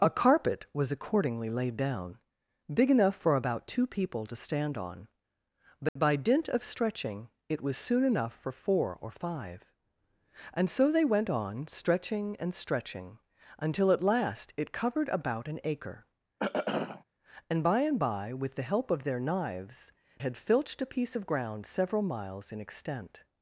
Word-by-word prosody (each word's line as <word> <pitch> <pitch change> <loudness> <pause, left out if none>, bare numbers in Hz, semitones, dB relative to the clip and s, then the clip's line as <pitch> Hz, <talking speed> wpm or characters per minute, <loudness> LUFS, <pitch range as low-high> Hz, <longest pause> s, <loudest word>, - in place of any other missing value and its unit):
A - - +8
carpet 265 - +5
was 145 -2 0
accordingly 130 - 0
laid 125 -1 -2
down, 105 -11 -3 0.6
big 255 - +5
enough 205 -8 +7
for 160 -6 +4
about 120 -3 -1
two 250 0 +2
people 185 - -3
to 115 +2 -9
stand 145 +3 -2
on; 90 +2 -8 0.7
but 145 -1 -3
by 150 -1 +5
dint 250 - +3
of 245 0 0
stretching, 120 - -3 0.2
it 155 -1 -2
was 135 -1 -1
soon 245 +1 +2
enough 210 - +2
for 130 - -7
four 190 +9 0
or 110 - -10
five; 130 - -8 0.8
and 180 0 +2
so 270 - +5
they 325 0 +5
went 215 -4 +3
on, 110 +6 -2
stretching 205 +6 0
and 175 +2 -2
stretching, 110 - -5 0.4
until 170 +5 +3
at 180 - +5
last 210 +4 +1
it 150 - -4
covered 275 +5 0
about 125 -10 -2
an 155 +1 -6
acre, 155 -1 -6 1.4
and 165 0 +1
by 175 - +5
and 290 -4 +2
by, 105 -3 -1
with 135 +1 -5
the 135 - -4
help 215 +5 0
of 160 -6 +1
their 130 -4 -1
knives, 125 - -4 0.2
had 130 -3 -4
filched 240 - +2
a 265 - -1
piece 250 -2 -3
of 225 -5 -4
ground 115 -9 -3
several 190 +3 +1
miles 100 - -5
in 105 - -8
extent. 105 - -9
155 Hz, 165 wpm, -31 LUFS, -, 1.4 s, A